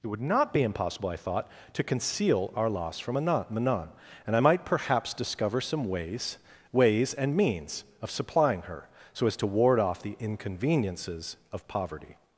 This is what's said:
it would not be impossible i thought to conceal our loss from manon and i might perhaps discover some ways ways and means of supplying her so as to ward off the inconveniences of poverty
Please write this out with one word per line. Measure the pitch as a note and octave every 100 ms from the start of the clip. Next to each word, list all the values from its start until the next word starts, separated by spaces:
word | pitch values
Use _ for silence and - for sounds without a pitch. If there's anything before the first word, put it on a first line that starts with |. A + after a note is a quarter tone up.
it | A2+
would | G#2
not | C3 A#3 D4
be | D#3
impossible | A#2+ G2 F2 - F#2+
i |
thought | E2+ - F#2 - - -
to | -
conceal | - B2+ - - G#3 G#2 F#2+
our | G#2+ A2+
loss | F#2+ E2 -
from | -
manon | C3 E3 D3+ F2+ A2 B2 G#2+ D#2+ - - - -
and |
i | A2+
might | C#3 F3 -
perhaps | D#3+ - B2 -
discover | - A#2 - G#2+ A#2+
some | - D#3
ways | A2+ F#2 E2 A2 - - - - _
ways | B2 A#2+ G#2+ C3
and | - C#3
means | D#3+ F#3 F2+ D2 - - _
of | -
supplying | - - E3+ C#3+ F#2+
her | F#2 D#2 - - -
so | - A#2
as | -
to | G#2
ward | G2+ B2 A#2+
off | F#2+ F2
the | G#2 -
inconveniences | A2 G#2+ G#2 F2+ C3 E3 G2 F2 - E2 E2 - _
of | F2+ -
poverty | G#2 F#2 D#2 - - _